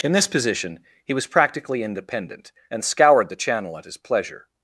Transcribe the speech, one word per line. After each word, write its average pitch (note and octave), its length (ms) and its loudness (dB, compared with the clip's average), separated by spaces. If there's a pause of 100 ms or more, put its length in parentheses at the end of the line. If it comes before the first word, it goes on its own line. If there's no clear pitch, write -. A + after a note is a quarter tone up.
In D3+ 100 0
this G3 140 2
position G2+ 520 -2 (260)
he C#3 80 -4
was C3+ 140 -2
practically C#3+ 580 -2
independent, G2 680 -8 (160)
and A2+ 140 -8
scoured C#3+ 460 6
the F#2+ 80 -12
Channel G2+ 400 -4
at - 80 -16
his - 100 -16
pleasure. - 520 -4 (160)